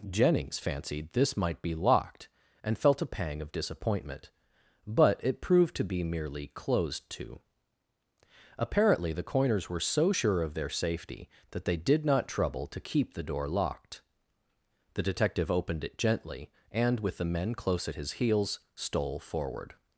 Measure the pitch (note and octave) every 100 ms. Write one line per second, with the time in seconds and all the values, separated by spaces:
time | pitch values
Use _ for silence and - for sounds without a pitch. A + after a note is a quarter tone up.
0 | G2 F#2 C3+ C3 C#2 - - C#2+ - D2+
1 | D#2+ A#2+ C#3 - F2 E2 F2 E2 G#2+ A#2+
2 | - - - _ _ _ A2 A2+ D3 C#3
3 | D#3 - E2 D2 D2 E2 - E2+ A2+ G2+
4 | C#2 C#2 - _ _ _ _ _ - A#2
5 | C#3 G2+ B2+ - - F3+ E3+ - G2 F2+
6 | E2+ E2 D2+ C#2+ D2 - - A#2+ D#2+ C#2+
7 | _ - A#1 A1+ _ _ _ _ _ _
8 | _ _ _ - - - - - A3 D3
9 | E2+ D#2+ - C3 C3+ G#2 - F2 - -
10 | F3 G3 A2+ F2+ D#2+ D2+ D2 - E2+ E2
11 | - A#1 - - _ F#2 - E2+ E2+ D#3
12 | D3+ C3+ - - D2+ C#2+ C#2+ - - -
13 | - - D#2 C#2+ C#2+ F#2 F2 - _ -
14 | _ _ _ _ _ _ _ _ _ -
15 | F#2+ F#2 G#2+ - E2 F2+ - D#2+ D2+ -
16 | A2 A2+ - C2+ D2 _ _ A2 A#2+ A#2+
17 | G#2 - E2+ E2+ F#2+ A#2+ - F2+ - -
18 | C#2+ - A#2+ G#2+ G2+ - _ - - E2
19 | C#2+ C#2+ - D#2+ C#2+ A#1+ G1+ - _